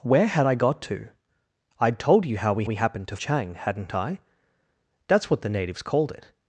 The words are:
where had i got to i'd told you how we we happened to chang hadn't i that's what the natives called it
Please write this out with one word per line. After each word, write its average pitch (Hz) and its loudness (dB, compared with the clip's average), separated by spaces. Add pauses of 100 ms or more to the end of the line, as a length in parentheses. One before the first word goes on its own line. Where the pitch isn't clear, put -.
where 135 4
had 160 2
i 131 2
got 123 0
to 104 -8 (680)
i'd 117 2
told 180 4
you 110 -4
how 101 0
we 104 -2
we 107 -2
happened 101 -4
to 101 -8
chang 117 -4
hadn't 98 -6
i 110 -4 (880)
that's 202 2
what 139 0
the 110 -2
natives 95 -2
called 147 0
it - -18 (160)